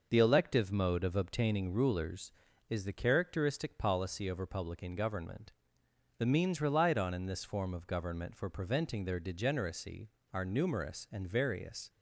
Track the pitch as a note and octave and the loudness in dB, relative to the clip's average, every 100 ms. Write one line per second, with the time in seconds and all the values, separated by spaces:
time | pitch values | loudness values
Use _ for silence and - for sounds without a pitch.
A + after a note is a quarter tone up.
0 | _ A#2 A2+ D3 E3+ B2 F#2+ G2+ F#2 F2+ | _ 6 8 6 4 2 2 2 4 4
1 | F#2 G2 F2 - A2+ G#2 F#2 G2 C3+ F#2 | 2 0 0 0 2 2 0 2 2 2
2 | D#2+ F2+ - - _ _ _ A2+ F#2+ G2 | -2 -6 -12 -18 _ _ _ -4 -4 -2
3 | B2 C#3+ F3+ E3 D3 - - - G#2+ F#2 | 2 2 2 -2 -2 -2 -10 -2 0 2
4 | F#2 - F#2+ F2+ F#2 G2 E2+ E2+ F2+ F2+ | 0 -4 -4 -4 -4 -4 -4 -6 -8 -4
5 | G#2+ G#2 E2+ - A2 _ _ _ _ _ | -4 -4 -8 -10 -16 _ _ _ _ _
6 | _ _ A#2+ D3 F3+ D#3+ D3 D3+ E3+ C3 | _ _ 2 4 2 0 0 4 4 2
7 | F#2 F2+ F#2 F2+ - G#2 F#2 F2+ E2+ F2+ | 0 -2 -4 -6 -4 -4 -2 -4 -4 -2
8 | E2+ E2+ E2+ - F#2+ - F#2 C3+ E3 G#2 | -2 -4 -6 -6 -8 -6 -2 -2 -2 -4
9 | F#2 F2+ F2 F2 B2 D3 F2+ - - F2 | -2 -4 -4 -2 -2 0 -4 -6 -12 -12
10 | G#2+ _ _ F#2+ F#2 A2 F#3 A2+ D2+ - | -14 _ _ -6 -2 0 0 -2 -4 -8
11 | - G#2 F#2 A2+ C3+ F#2 - - - _ | -10 -8 -2 0 0 -2 -8 -12 -16 _